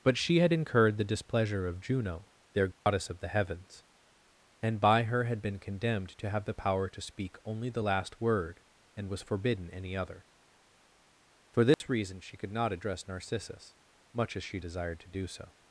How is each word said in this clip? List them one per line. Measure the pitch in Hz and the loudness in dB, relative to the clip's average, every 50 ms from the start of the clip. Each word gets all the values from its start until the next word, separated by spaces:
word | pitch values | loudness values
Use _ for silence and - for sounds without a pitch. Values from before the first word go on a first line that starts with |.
| _ | _
But | 131 123 | 2 2
she | - - - 170 165 | 2 2 4 6 6
had | 175 170 | 6 6
incurred | 165 160 156 - - 120 110 110 104 | 4 2 0 2 6 6 6 6 6
the | 107 107 | 2 0
displeasure | 101 110 - - - - 117 110 107 104 98 92 | 0 0 -2 -2 0 2 2 2 2 0 -2 -2
of | 90 87 92 | -2 -4 -6
Juno, | - - 131 135 113 95 85 82 - _ _ _ _ _ _ | -4 -2 -2 0 0 -2 -4 -6 -10 _ _ _ _ _ _
their | 101 95 | 2 2
goddess | 92 - _ _ 104 101 95 - - | 2 0 _ _ 2 2 2 -2 -4
of | 92 - | -8 -8
the | - | -8
heavens, | 92 90 107 101 90 85 87 92 _ - - _ _ _ _ _ _ _ _ _ _ _ _ _ _ _ _ | -2 0 0 0 0 -4 -8 -10 _ -20 -20 _ _ _ _ _ _ _ _ _ _ _ _ _ _ _ _
and | - 110 113 104 | -2 -2 0 4
by | 107 104 110 117 117 | 6 6 6 6 4
her | 110 120 123 120 | 2 0 0 0
had | 117 120 107 | 0 -2 -2
been | 104 104 98 95 | -2 -4 -4 -4
condemned | - - 98 95 - 117 113 101 92 90 - | -6 -8 -6 -2 -2 0 0 -2 -4 -8 -10
to | - - 101 | -8 -6 -2
have | 101 107 101 | -2 -2 -2
the | - 104 | -4 -8
power | - - 98 95 95 95 95 | -2 0 0 2 2 0 -2
to | - - | -6 -10
speak | - - - - 98 92 - - _ | -14 -12 -8 -8 -8 -8 -8 -12 _
only | 110 110 110 117 127 | -8 -6 -6 -6 -4
the | 117 120 | -4 -2
last | 107 104 95 95 95 - - - | 0 2 0 0 -2 -6 -8 -2
word | 113 117 113 101 85 80 87 - _ _ _ _ _ _ _ | 0 2 2 2 0 -4 -10 -16 _ _ _ _ _ _ _
and | 110 101 95 | -10 -6 -6
was | 101 92 | -6 -8
forbidden | - - 107 95 101 123 117 95 87 82 | -4 -4 -4 0 0 0 0 0 -4 -10
any | 87 92 95 90 92 | -10 -10 -8 -6 -4
other. | 95 90 - - 95 - _ _ _ _ _ _ _ _ _ _ _ _ _ _ _ _ _ _ _ _ _ _ _ _ _ | -4 -4 -4 -8 -18 -18 _ _ _ _ _ _ _ _ _ _ _ _ _ _ _ _ _ _ _ _ _ _ _ _ _
For | - 120 117 | 2 4 6
this | 120 156 - - - | 6 6 4 4 -2
reason | 131 110 101 90 95 95 | -2 -2 -2 -4 -8 -12
she | - - - | -14 -16 -10
could | - - 95 | -10 -10 -6
not | 104 113 117 110 | -2 0 0 0
address | 95 87 - 107 92 - - - | 0 -2 -4 -4 -4 -4 -6 -8
Narcissus, | 92 90 - - - 104 - - - - - - _ _ _ _ _ _ _ _ | -10 -10 -6 -4 -6 -6 -6 -8 -14 -16 -16 -20 _ _ _ _ _ _ _ _
much | - 117 113 - - | -2 -2 -2 -2 -2
as | 98 | -8
she | - - - 92 | -8 -6 -8 -6
desired | 82 87 82 90 87 87 82 82 | -6 -6 -6 -4 -4 -4 -6 -8
to | - 87 | -12 -8
do | 87 95 92 | -6 -6 -6
so. | 87 - - - - _ _ _ _ | -6 -8 -12 -16 -18 _ _ _ _